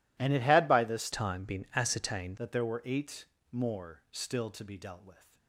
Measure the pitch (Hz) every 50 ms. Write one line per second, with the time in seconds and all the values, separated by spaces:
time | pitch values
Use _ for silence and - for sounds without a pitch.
0 | _ _ _ - - 139 143 135 117 139 151 170 165 147 139 120 117 107 113 113
1 | - - - - 113 98 90 90 95 104 98 95 - - - 131 123 - - 117
2 | - - 113 95 90 90 95 107 120 113 - 123 117 113 113 120 - 127 131 143
3 | 143 - - - - _ _ _ _ _ - 120 127 117 110 95 87 82 80 -
4 | _ _ - - - - - 123 113 110 104 - 110 98 101 92 - 98 90 87
5 | 101 95 87 - - _ _ _ _